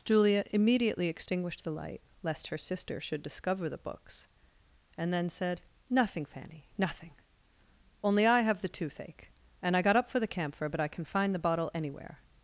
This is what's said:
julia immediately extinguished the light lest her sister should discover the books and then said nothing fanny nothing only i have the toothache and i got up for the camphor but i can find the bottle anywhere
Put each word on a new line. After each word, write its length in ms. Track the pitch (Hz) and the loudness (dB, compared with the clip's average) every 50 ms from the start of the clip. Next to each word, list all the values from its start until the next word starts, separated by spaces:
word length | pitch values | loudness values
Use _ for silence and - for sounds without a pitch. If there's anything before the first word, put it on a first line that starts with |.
| _ | _
julia 380 | - 220 214 208 208 202 202 - - | 6 6 6 8 6 4 4 2 2
immediately 560 | - 208 208 226 247 247 240 220 - - 180 | 2 4 6 6 6 4 4 2 0 0 -2
extinguished 560 | 170 160 - - - 185 180 180 175 - - - | -2 -2 -4 -4 -4 -2 -2 -2 -4 -8 -6 -6
the 80 | 170 | -6
light 300 | 151 156 156 156 - - _ _ - - - | -6 -6 -6 -8 -10 -12 _ _ -20 -6 -4
lest 240 | 165 151 - - | -4 -4 -4 -6
her 100 | - - | -6 -6
sister 420 | 156 - - 185 180 - - - 131 | -6 -4 -4 -4 -6 -4 -6 -6 -8
should 240 | - - 160 147 - | -6 -6 -6 -6 -6
discover 460 | - - - - 180 190 190 175 151 | -8 -10 -6 -2 -2 -2 -2 -2 -6
the 80 | 139 | -6
books 500 | - - - - - _ - - - - _ _ _ _ _ _ _ _ _ _ _ _ _ - | -6 -8 -10 -10 -10 _ -14 -14 -14 -14 _ _ _ _ _ _ _ _ _ _ _ _ _ -8
and 160 | - 165 175 180 | -6 -4 -2 0
then 160 | 175 175 175 | 0 -2 -4
said 320 | - - 185 180 180 175 - - _ _ _ _ | -4 -4 -4 -4 -4 -6 -10 -20 _ _ _ _
nothing 360 | 247 254 240 196 - 175 147 | 2 2 2 2 -2 -6 -8
fanny 400 | - - 135 123 - 160 156 - - - | -8 -10 -16 -14 -14 -18 -20 -20 -14 -2
nothing 340 | - 190 160 - - 160 - - - _ _ _ _ _ _ _ _ _ _ _ _ _ - _ _ - | -2 -2 -2 -2 -8 -16 -20 -20 -20 _ _ _ _ _ _ _ _ _ _ _ _ _ -20 _ _ 0
only 220 | 202 202 208 214 | 2 4 6 6
i 160 | 226 240 247 | 6 6 6
have 200 | 226 220 208 175 | 4 2 0 0
the 80 | - 180 | -2 -6
toothache 640 | - - 170 147 - - - - - - - - _ _ _ _ _ _ | -4 -4 -6 -6 -6 -10 -14 -14 -16 -20 -20 -20 _ _ _ _ _ _
and 140 | - 180 180 | 0 2 2
i 40 | 180 | 4
got 160 | 175 202 208 | 4 6 4
up 140 | 233 247 - | 4 2 2
for 100 | - 254 | 0 0
the 80 | 220 | 0
camphor 400 | - - 185 160 143 - - 156 | 0 -2 -4 -4 -4 -4 -4 -4
but 120 | 151 147 156 | -4 -2 -2
i 80 | 151 | -2
can 160 | 151 - - 160 | -4 -4 -8 -10
find 300 | - - 196 196 196 190 | -2 0 0 2 2 0
the 60 | 170 | 0
bottle 300 | 160 170 165 165 165 - - | 2 0 2 2 0 -2 -2
anywhere 460 | 165 156 143 139 - 92 - - - _ _ _ - | -4 -4 -4 -6 -10 -14 -16 -16 -20 _ _ _ -20